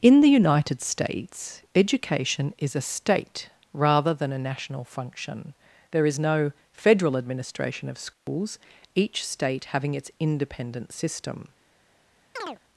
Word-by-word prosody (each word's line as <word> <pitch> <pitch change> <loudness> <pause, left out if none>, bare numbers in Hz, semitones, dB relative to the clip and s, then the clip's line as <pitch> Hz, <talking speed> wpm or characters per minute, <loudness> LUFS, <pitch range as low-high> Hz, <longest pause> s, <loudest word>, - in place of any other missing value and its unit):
In 260 +4 +11
the 295 - +10
United 150 - +5
States - - -4
education 155 - +2
is 145 -1 -4
a 145 - 0
state - - -1 0.2
rather 150 +2 +4
than 145 -2 -3
a 135 - -5
national 135 0 -6
function. 135 +5 -10 0.4
There 160 -3 +3
is 145 -2 0
no 155 -1 +1 0.2
Federal 185 -11 +5
administration 130 - -6
of 65 - -10
schools, 200 +7 -7 0.4
each 190 +3 +1
state 130 -2 -3
having 145 +1 -1
its - - -9
independent 130 -6 -4
system. 165 -1 -6
145 Hz, 120 wpm, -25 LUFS, 130-165 Hz, 0.4 s, In